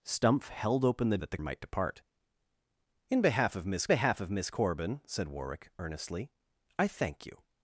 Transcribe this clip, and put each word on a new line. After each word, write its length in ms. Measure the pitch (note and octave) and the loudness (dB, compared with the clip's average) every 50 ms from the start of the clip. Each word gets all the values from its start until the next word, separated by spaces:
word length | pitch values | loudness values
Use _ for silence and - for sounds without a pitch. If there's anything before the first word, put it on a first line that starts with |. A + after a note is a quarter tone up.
| _ | _
Stumph 460 | - - - - A2+ B2+ C#3 - - | -8 -2 2 4 4 4 4 0 -6
held 360 | - - - G#2+ B2 C3+ C3 | -10 -4 0 0 2 4 4
open 240 | B2+ A#2+ - A#2+ A2+ | 2 2 2 2 2
the 80 | G#2 | 2
that 140 | F#2 D2+ - | 0 0 -6
the 80 | - E2 | -6 -6
might 220 | D2+ C#2+ B1+ - | -6 -6 -6 -8
depart. 420 | - - - F#2+ F#2 D2 - - _ _ _ _ _ _ _ _ _ _ _ _ _ _ _ _ _ _ _ _ _ _ | -10 -6 -2 -2 -2 -2 -4 -8 _ _ _ _ _ _ _ _ _ _ _ _ _ _ _ _ _ _ _ _ _ _
"In 120 | B3+ C4 | 2 4
behalf 340 | G#3+ E3 A2+ C3 B2 G2 - | 4 4 4 4 2 2 0
of 100 | F#2+ E2+ | -2 -4
Miss 220 | G2 F#2+ F2 - | -2 -2 -2 2
behalf 320 | - F3 A#2 B2+ C3 G#2 - | 2 2 4 4 2 2 0
of 100 | G2+ F2 | -2 -2
Miss 220 | G2+ G2 F2+ - | -2 -2 -2 -2
Corbin," 520 | - - A2+ F#2 E2+ D2+ E2 F#2 B2+ C#3+ _ | 0 0 2 2 2 0 -2 -4 -4 -6 _
said 240 | - - - F#2 D2 | -8 -6 -6 -4 -4
Warwick, 420 | C#2+ C#2+ C2+ C2+ C#2 - - - _ - | -6 -6 -6 -6 -8 -10 -12 -20 _ -10
earnestly, 520 | F2 D#2+ D#2 D2+ - - E2+ F2+ A#2+ - _ _ _ _ _ _ _ _ _ - | -8 -8 -8 -8 -8 -8 -6 -8 -8 -10 _ _ _ _ _ _ _ _ _ -2
"I 100 | F#3+ G3+ | -2 -2
thank 360 | - - - E2+ - _ - | 0 -4 -4 -4 -4 _ -16
you." 200 | - - - _ _ _ _ | -16 -16 -18 _ _ _ _